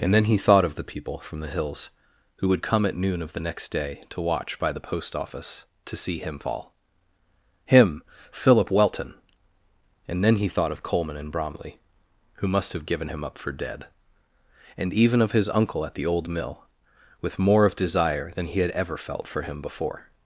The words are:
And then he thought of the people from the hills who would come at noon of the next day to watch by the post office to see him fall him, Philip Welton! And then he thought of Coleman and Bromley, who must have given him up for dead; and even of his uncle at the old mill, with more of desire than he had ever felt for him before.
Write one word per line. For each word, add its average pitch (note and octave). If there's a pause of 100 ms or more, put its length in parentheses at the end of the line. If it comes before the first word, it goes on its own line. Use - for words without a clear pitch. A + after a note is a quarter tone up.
And G2
then G#2+
he G#2+
thought G2
of D2+
the -
people -
from -
the D2+
hills D2 (460)
who F#2+
would F#2
come G#2+
at -
noon F2+
of D#2+
the -
next E2
day C#2+
to -
watch E2
by D#2
the D2
post -
office - (220)
to -
see E2+
him D2+
fall - (920)
him, G2+ (320)
Philip A#2
Welton! G2 (920)
And F2+
then G#2+
he G2
thought E2
of D#2
Coleman D#2+
and D2+
Bromley, D#2 (580)
who G2+
must F#2+
have D#2+
given D#2
him D2+
up -
for -
dead; C2+ (920)
and F#2
even A#2
of A2
his G#2+
uncle G2+
at D#2
the C#2+
old E2+
mill, - (560)
with -
more G2+
of F#2+
desire E2
than F2
he F#2+
had F2
ever E2+
felt -
for D2+
him D2
before. - (140)